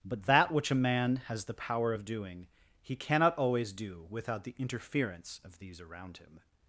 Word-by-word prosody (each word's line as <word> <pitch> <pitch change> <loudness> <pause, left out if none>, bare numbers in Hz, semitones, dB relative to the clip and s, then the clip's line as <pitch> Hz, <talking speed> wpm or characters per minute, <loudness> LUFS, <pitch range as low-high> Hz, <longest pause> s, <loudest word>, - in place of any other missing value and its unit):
But 95 +1 -8
that 145 - +7
which 150 -2 0
a - - +3
man 125 0 +2
has 110 -4 -6
the - - -8
power 115 -1 -2
of 105 -3 -6
doing 95 -5 -9 0.3
he 130 - -7
cannot 160 +5 +3
always 120 -5 0
do 95 -5 -11
without 115 -1 -6
the 125 -1 -11
interference 120 - -4
of 90 -3 -21
these 90 -3 -16
around 90 +1 -15
him. 80 -2 -24
115 Hz, 190 wpm, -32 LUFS, 90-125 Hz, 0.3 s, that